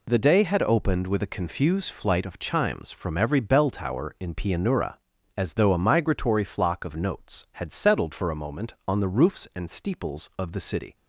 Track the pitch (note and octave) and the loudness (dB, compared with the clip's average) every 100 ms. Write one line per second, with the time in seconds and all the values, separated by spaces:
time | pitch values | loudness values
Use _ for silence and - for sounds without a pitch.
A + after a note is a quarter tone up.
0 | - A2+ C#3+ F#3 F3 G3 - A2+ - F2+ | 2 2 6 4 4 0 2 4 4 2
1 | F#2 F#2+ G2 - F2 - D3 F#3+ - - | 0 0 -2 -4 -6 0 0 0 -4 -4
2 | G2+ F2 F#2+ - - E3+ A2 - - - | 0 0 0 -10 -4 -2 -2 -4 -12 -8
3 | F2+ D#2+ A#2 C#3+ G#2+ C3+ D3+ - C2+ C2 | -4 0 2 2 4 4 4 -2 -6 -6
4 | D2 - F2+ D#2+ G2+ F2 G2+ B2+ A1+ - | -6 -6 -6 -2 0 2 2 0 -2 -8
5 | _ _ _ - F#2 - G#2 F2 G2 D#3 | _ _ _ -6 -4 4 4 6 4 2
6 | D#3 D3+ A#2+ G#2+ G2+ - F2 F2 F2 D#2 | 0 -2 0 0 0 0 0 0 -6 -4
7 | F#2+ - - - - - E2 - G#3 G#3 | -4 -4 -8 -10 -10 -10 -6 0 2 2
8 | E2 - F2+ D#2 D2 C#2+ A2+ - - G2+ | -2 -2 -4 -4 -8 -8 -10 -8 -2 0
9 | F#2+ G2 F3+ - - F#2 F2 - G#2 F2+ | 0 4 2 2 -12 -10 -8 -6 -6 -6
10 | D#2+ D2 - - F2+ F#2 - F2+ A1+ _ | -6 -6 -10 -8 -6 -4 -2 -4 -6 _